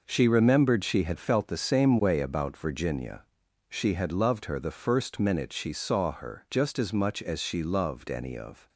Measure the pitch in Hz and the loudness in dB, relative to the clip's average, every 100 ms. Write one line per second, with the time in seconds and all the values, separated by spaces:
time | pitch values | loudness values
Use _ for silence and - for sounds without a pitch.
0 | - - 120 117 117 139 131 117 - 104 | -4 4 6 6 6 6 6 2 2 0
1 | 85 82 - 113 - 85 - 131 135 117 | 0 -4 0 0 0 -6 0 2 4 4
2 | 101 80 67 73 71 - 80 69 85 69 | 4 2 0 -2 -4 -4 -6 -2 -2 -2
3 | 58 50 _ _ _ _ _ - 110 87 | -6 -12 _ _ _ _ _ -2 0 0
4 | 87 87 113 113 - 71 73 - - 127 | -2 0 0 -2 -4 -4 -6 -6 0 0
5 | - - 101 87 62 - 82 76 - 107 | -2 -2 0 0 -4 -8 -8 -8 -2 0
6 | 85 73 60 52 _ 123 143 - 104 104 | 0 -4 -12 -14 _ -2 -2 -2 -2 0
7 | 101 - - 80 - 87 80 95 85 62 | 0 -2 -6 -6 -4 -4 -2 0 -2 -4
8 | - 62 64 60 55 - _ | -6 -6 -6 -8 -12 -16 _